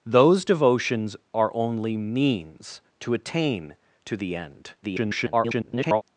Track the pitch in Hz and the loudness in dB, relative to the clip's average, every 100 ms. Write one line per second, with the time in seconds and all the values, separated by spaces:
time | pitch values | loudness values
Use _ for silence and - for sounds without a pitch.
0 | 117 123 147 190 - 170 135 123 - 117 | 4 6 8 6 2 4 4 4 0 -2
1 | 107 101 _ 113 110 117 117 113 113 110 | -4 -8 _ 0 0 0 -2 -2 -4 -4
2 | 107 120 143 107 80 78 - - _ _ | -4 0 0 0 -6 -18 -20 -20 _ _
3 | - 117 - 165 156 104 76 - _ _ | -4 -4 -2 -2 -2 -4 -8 -18 _ _
4 | - 104 95 85 78 71 - - 107 95 | -10 -6 -6 -6 -8 -16 -20 -12 -8 -4
5 | 110 101 117 117 113 117 - 120 160 110 | -2 -2 0 0 0 -4 -4 -4 0 -2
6 | - | -2